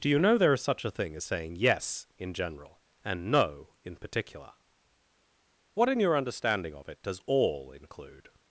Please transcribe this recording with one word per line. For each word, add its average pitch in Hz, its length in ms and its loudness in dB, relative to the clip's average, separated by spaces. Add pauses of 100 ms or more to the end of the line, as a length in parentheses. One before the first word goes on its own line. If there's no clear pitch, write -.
"Do 147 80 0
you 143 80 4
know 202 200 6
there 170 160 6
is 127 80 2
such - 220 -2
a 107 80 -2
thing 82 240 -4
as 78 80 -8
saying 85 340 -4
'yes' - 500 0 (100)
in 92 160 -8
general, 80 460 -8 (260)
and 90 240 -4
'no' 85 540 0
in 87 140 -12
particular? - 560 -8 (1200)
What 233 140 4
in 262 100 2
your 175 180 4
understanding 110 560 -2
of 73 160 -14
it, 80 140 -14
does 92 240 -6
'all' 80 440 2
include?" 69 580 -18 (220)